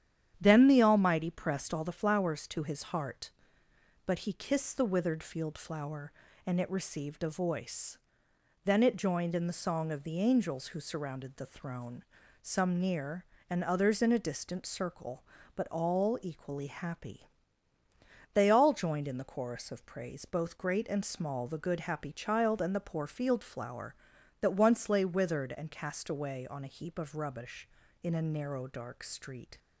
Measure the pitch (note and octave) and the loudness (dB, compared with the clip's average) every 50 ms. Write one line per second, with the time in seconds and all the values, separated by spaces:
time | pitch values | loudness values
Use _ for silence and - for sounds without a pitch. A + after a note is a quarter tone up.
0 | _ _ _ _ _ _ _ - F#3 G3 G#3 A#3 C4 C#4 C#4 B3+ A3+ G#3+ G#3+ G#3 | _ _ _ _ _ _ _ 4 8 10 12 12 12 12 10 10 8 8 8 6
1 | F#3+ F3+ E3+ D#3 D#3 E3+ - - - E3 C#3+ C3+ - - - D#3 D#3+ F3 E3 - | 6 4 4 2 0 -2 -6 -4 -2 -2 -2 -2 -4 -4 -4 -4 -4 -6 -6 -2
2 | - G#3 G#3 G#3 F#3+ E3+ D3+ D3 - - - E3 D3+ D3 D3 - - - - E3 | 0 2 2 2 2 0 -2 -4 -8 -8 -6 -6 -4 -4 -6 -6 -6 -4 -4 -4
3 | C#3+ B2+ - _ - - _ _ _ _ _ _ _ _ _ _ _ _ _ _ | -4 -4 -8 _ -16 -16 _ _ _ _ _ _ _ _ _ _ _ _ _ _
4 | _ - F#3 - - G#3+ F#3 _ - - C#4 C#4+ - - - - C4 G3+ F#3 F3+ | _ -4 -2 -2 -2 -8 -8 _ -2 0 0 0 0 -4 -2 -2 0 2 2 0
5 | E3 F3 D#3+ D#3+ - - - E3 D#3+ D#3 D3 - - - D#3+ D#3 D3 C#3+ D#3 D3 | 0 0 -2 -2 -8 -10 -6 -6 -6 -6 -6 -10 -12 -10 -8 -8 -8 -8 -8 -10
6 | C#3+ D3 _ - - - - _ _ F#3 F3+ F3+ F3+ - F#3 F#3+ - - - D#3+ | -12 -14 _ -20 -20 -20 -20 _ _ 0 0 0 0 0 -2 -4 -4 -4 -6 -6
7 | C#3+ D3 C#3+ - E3+ D#3+ D#3 - F3+ E3+ D#3 A#2 A#2 - - - - - - _ | -6 -8 -6 -6 -6 -6 -4 -2 -2 -2 -2 -4 -6 -8 -10 -8 -8 -10 -12 _
8 | _ _ _ _ _ _ _ _ _ _ _ _ _ G3+ G3 G#3 A#3+ B3+ B3 F#3+ | _ _ _ _ _ _ _ _ _ _ _ _ _ 2 4 6 6 4 4 2
9 | - F#3+ F3 F3 F3 E3+ E3+ F3 E3+ F3 E3+ - - F#3+ E3 D#3+ D#3+ D#3+ D#3 C#3 | 0 0 0 0 0 0 0 0 -2 -2 -4 -4 -4 -2 -2 0 -2 -2 -4 -6
10 | C#3+ E3 D#3+ E3+ G3 A#3+ C4 B3 G3 F3 C#3 C3 - - - D#3+ - - - D3+ | -6 -6 -2 0 2 4 4 4 4 2 -4 -6 -8 -8 -10 -8 -8 -6 -6 -4
11 | D3 C3+ C3 C3 C3 C3 C#3 - C3+ - - - - C#3 B2+ B2 A#2+ A#2+ B2 - | -4 -6 -6 -8 -10 -12 -10 -12 -12 -12 -12 -12 -10 -8 -8 -8 -8 -10 -12 -14
12 | - _ _ - - - _ _ _ - - G3+ F#3 F#3 F3+ F3 F#3 F#3+ F3+ D3+ | -16 _ _ -20 -20 -20 _ _ _ -4 0 0 2 2 2 0 0 0 0 -2
13 | C3+ C#3+ D#3+ F3+ - _ - _ _ _ F3+ F3 F3 - F3+ F3+ G3 G#3 G#3+ - | -4 -6 -8 -10 -12 _ -20 _ _ _ -2 -2 0 0 2 4 4 2 4 4
14 | A#3 A3+ A#3+ A#3 - E3 C#3 - - - F3+ F#3 - - - - F#3+ F3 - - | 2 2 2 2 0 -4 -6 -6 -8 -8 -8 -8 -8 -8 -6 -4 -4 -6 -6 -10
15 | - B2 B2+ - _ _ - - - - _ - E3 - - E3 E3 E3+ F3+ F#3 | -12 -12 -12 -12 _ _ -20 -20 -20 -12 _ -8 -6 -4 -2 -2 0 2 2 2
16 | G3 G#3+ A#3+ B3+ - F3+ D3+ - - - C#3+ C#3+ C#3+ C#3 - - - E3+ E3+ _ | 2 2 0 -2 -4 -8 -10 -10 -10 -8 -6 -6 -6 -8 -8 -8 -6 -8 -8 _
17 | - B2+ - - - _ _ _ _ _ _ _ _ _ _ _ _ _ _ _ | -10 -14 -14 -14 -20 _ _ _ _ _ _ _ _ _ _ _ _ _ _ _
18 | _ _ - - - _ _ G#3 G3+ G3+ G#3+ A#3+ C#4+ D4+ C4+ - - E3 D3+ D3 | _ _ -20 -20 -20 _ _ 4 6 8 8 8 8 6 4 2 -2 -2 -2 -2
19 | C#3+ C#3+ B2+ B2+ C3+ - - C#3+ B2+ B2 A#2+ - - - C3 - _ - - - | -4 -6 -6 -8 -8 -8 -6 -6 -6 -6 -6 -8 -10 -10 -12 -12 _ -16 -14 -12
20 | A#2+ B2+ C3 - - _ - E3+ E3+ E3 - - - F#3 F#3 G#3 - - G3+ G3+ | -12 -10 -12 -14 -10 _ -2 -2 -2 -2 -6 -4 -2 0 0 0 0 0 -2 -2
21 | G3 - - - F3 D3 C3+ B2+ B2 A#2+ D#3+ D#3 - F3+ F3 E3 D3+ - D#3+ - | -2 -4 -6 -6 -6 -4 -4 -4 -4 -4 -6 -4 -2 -2 -2 -2 -2 -6 -6 -6
22 | - C#3+ - - - - G#3+ A3+ A#3 A3 A3 G#3+ E3+ F3 G3 G3+ - - - D#3 | -6 -12 -12 -8 -4 -2 2 2 2 2 2 0 -2 -2 -2 -4 -4 -4 -6 -6
23 | D3 D3 - - B3 C4 B3 A3+ - - - C#3 A2 B2 B2 A#2 G#2 - - _ | -6 -6 -6 -4 2 2 2 0 0 -10 -10 -8 -8 -8 -8 -10 -12 -12 -14 _
24 | - _ _ - - _ _ _ - F#3+ F#3+ F#3+ G#3+ A3+ A#3+ - - - G#3 G3+ | -20 _ _ -20 -20 _ _ _ 0 0 4 6 6 6 6 4 2 0 2 2
25 | F#3+ F#3 E3 F#3+ F#3+ E3+ E3 D3 C3+ B2+ B2+ - D3+ D3+ - - - D3 - - | 2 2 2 0 0 2 0 -2 -2 -6 -8 -10 -10 -12 -10 -10 -10 -8 -8 -8
26 | - - D#3+ C#3 D3 C#3 C3+ B2+ B2+ C3 C#3 C#3+ C3+ C3 - - E3+ F3 - F3+ | -6 -6 -6 -4 -4 -6 -6 -8 -10 -10 -12 -12 -12 -14 -12 -10 -12 -8 -6 -8
27 | D#3+ C#3 D3+ D#3 D3+ C#3+ B2+ A#2 A#2+ - - - - _ _ _ _ _ _ _ | -8 -8 -6 -6 -6 -6 -6 -10 -12 -12 -14 -16 -18 _ _ _ _ _ _ _
28 | - E3+ E3 D#3+ D#3+ D#3+ D3+ D3+ C#3+ C#3+ C#3+ C3 B2+ C3+ - B2+ A#2 A#2+ B2 _ | -4 -2 -2 0 0 -2 -2 -4 -4 -4 -6 -6 -8 -8 -10 -10 -10 -10 -12 _
29 | - - - - - C#3+ C3 A#2+ G#2 _ - - _ _ _ _ | -10 -10 -10 -10 -12 -14 -14 -14 -14 _ -20 -20 _ _ _ _